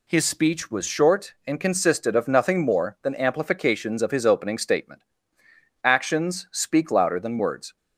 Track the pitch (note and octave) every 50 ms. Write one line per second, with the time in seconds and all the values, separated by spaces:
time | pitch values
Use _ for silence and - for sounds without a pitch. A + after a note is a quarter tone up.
0 | _ _ - D#3+ D#3 - - _ D#3 D#3 E3+ D#3+ - - A2+ G2 F2 - - -
1 | D3 D#3 F#3+ G3+ - - _ _ _ - C#3+ D3 - F#3 F3+ F#3 - F3 D3+ -
2 | - A#2+ G#2 A#2 A#2 C#3 C3 C3+ - - F#3 F#3 D#3 B2 G2+ F2 F2+ F2+ - _
3 | _ C3+ C#3 - C3 B2+ B2+ D3+ D#3 - F#3 F#3 - C3+ A2 - - A2 A2 A2+
4 | A2+ G#2 C#3+ C3+ A2+ A2+ G2+ - - G2+ G#2+ A2+ - - G#2 E2 - _ C#2+ _
5 | _ _ _ _ _ _ _ _ _ _ _ _ _ _ _ _ - B2+ B2+ C3
6 | - - D#3+ D#3 E3 F3+ F3+ F#3 - _ - - - _ - D#3+ D#3+ - A#2 G2
7 | F2+ D#2+ F2 F2+ F#2+ A2+ A#2 A#2 G#2 E2+ C#2 - - - _ _ _ _ _